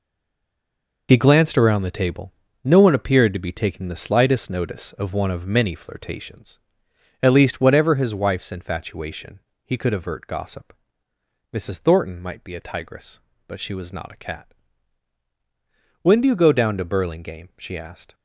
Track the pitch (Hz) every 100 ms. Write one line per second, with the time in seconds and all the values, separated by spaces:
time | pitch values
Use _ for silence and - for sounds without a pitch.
0 | _ _ _ _ _ _ _ _ _ _
1 | - 123 131 151 160 - 113 104 92 -
2 | 92 87 92 _ _ _ 127 180 196 135
3 | - 135 110 95 90 - 104 - 92 85
4 | - 107 127 127 - 90 85 - - -
5 | 101 98 98 87 90 113 107 82 - -
6 | - - - - - _ _ _ _ _
7 | _ _ 131 135 135 - 131 143 156 139
8 | 123 101 101 92 - 90 - 82 - 85
9 | 78 - - 98 _ _ _ 127 127 101
10 | 87 78 - 78 80 - - _ _ _
11 | _ _ _ _ _ 113 - 98 - 185
12 | - 87 90 117 - 87 - 87 82 -
13 | - - _ _ _ 92 - 95 87 90
14 | - - - 82 _ _ _ _ _ _
15 | _ _ _ _ _ _ _ _ _ _
16 | 170 226 269 202 165 123 110 98 85 98
17 | 90 80 85 80 85 _ - 87 80 87
18 | - _